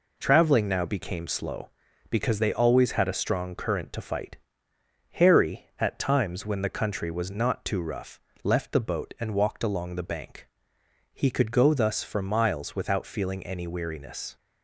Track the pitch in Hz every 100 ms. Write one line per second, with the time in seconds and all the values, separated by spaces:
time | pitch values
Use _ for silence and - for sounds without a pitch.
0 | _ _ - 143 160 131 104 92 90 101
1 | - 87 85 - 82 57 - _ _ _
2 | _ 113 - 104 107 - 120 123 127 -
3 | 92 - - 95 90 87 - 98 80 -
4 | - 71 - - _ _ _ _ _ _
5 | _ - 180 160 80 95 _ _ 107 _
6 | - 139 95 90 104 101 95 - 107 95
7 | 85 82 90 98 123 - - 101 80 67
8 | - - _ _ 95 123 - 135 110 82
9 | - - 110 101 104 - 110 95 87 87
10 | 87 82 64 - - _ _ _ _ _
11 | _ - 135 - 113 120 139 143 110 -
12 | - 104 95 110 113 76 73 - 92 98
13 | - - 95 95 - 90 87 87 82 78
14 | 67 - - - _ _